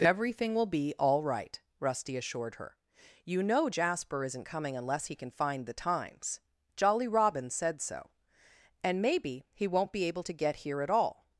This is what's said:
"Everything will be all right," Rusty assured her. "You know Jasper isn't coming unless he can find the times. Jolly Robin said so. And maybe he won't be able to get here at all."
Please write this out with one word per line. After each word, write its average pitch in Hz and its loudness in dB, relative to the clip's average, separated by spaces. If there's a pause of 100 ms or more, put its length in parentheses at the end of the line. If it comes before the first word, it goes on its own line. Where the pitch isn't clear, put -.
"Everything 220 2
will 226 4
be 147 0
all 143 4
right," 123 -4 (180)
Rusty 131 -2
assured 117 -6
her. - -12 (480)
"You 180 0
know 247 4
Jasper 170 -2
isn't 127 -6
coming 151 -4
unless 127 -2
he 151 -8
can 123 -10
find 139 -2
the 120 -8
times. - -4 (360)
Jolly 220 4
Robin 208 2
said 165 -2
so. - -8 (760)
And 185 0
maybe 208 0 (100)
he - -2
won't 185 2
be 196 -2
able 170 -2
to 175 -8
get 151 0
here 143 -4
at 143 -4
all." 208 2 (140)